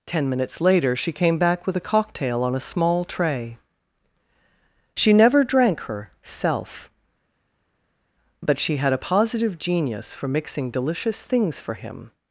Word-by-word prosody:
Ten 155 Hz, -5 st, -1 dB
minutes 130 Hz, 0 st, -3 dB
later 170 Hz, -8 st, +3 dB
she 145 Hz, +7 st, -2 dB
came 165 Hz, +1 st, +1 dB
back 175 Hz, +2 st, +1 dB
with 190 Hz, -, -1 dB
a 180 Hz, -, -4 dB
cocktail 145 Hz, -, 0 dB
on 125 Hz, +1 st, -1 dB
a 130 Hz, -1 st, -5 dB
small 175 Hz, 0 st, +1 dB
tray. 130 Hz, -11 st, -3 dB, 1.4 s
She 215 Hz, -, +5 dB
never 240 Hz, +7 st, +7 dB
drank 255 Hz, -, +3 dB
her 105 Hz, -1 st, -9 dB
self, -, -, -4 dB, 1.5 s
but 145 Hz, -2 st, 0 dB
she 150 Hz, -1 st, +1 dB
had 135 Hz, 0 st, +1 dB
a -, -, +1 dB
positive 220 Hz, -, 0 dB
genius 155 Hz, -10 st, -3 dB
for 140 Hz, -, -7 dB
mixing 140 Hz, -2 st, -3 dB
delicious 165 Hz, -, -2 dB
things 220 Hz, -, 0 dB
for -, -, -7 dB
him. -, -, -13 dB
165 Hz, 145 wpm, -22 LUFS, 130-190 Hz, 1.5 s, never